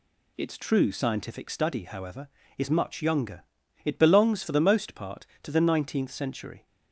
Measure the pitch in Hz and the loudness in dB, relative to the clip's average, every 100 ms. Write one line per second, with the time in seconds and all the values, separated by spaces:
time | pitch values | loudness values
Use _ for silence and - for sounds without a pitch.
0 | _ _ _ - 127 - - 220 123 - | _ _ _ -10 -10 -8 0 4 4 2
1 | 123 110 - - - - 156 120 87 98 | -2 -2 -6 -12 -12 -4 -4 -4 -8 -10
2 | 92 98 143 _ _ - 135 165 - - | -10 -12 -16 _ _ -8 0 0 0 -4
3 | 151 156 117 90 _ _ _ _ - - | -2 -2 -2 -10 _ _ _ _ -6 4
4 | 160 196 226 208 - 147 170 214 - - | 8 8 6 0 0 2 4 2 -2 -12
5 | 98 - - _ - 156 165 160 143 139 | -12 -12 -16 _ -2 2 2 2 0 -4
6 | 131 - 135 131 - 101 _ _ _ | -6 -6 -8 -8 -14 -16 _ _ _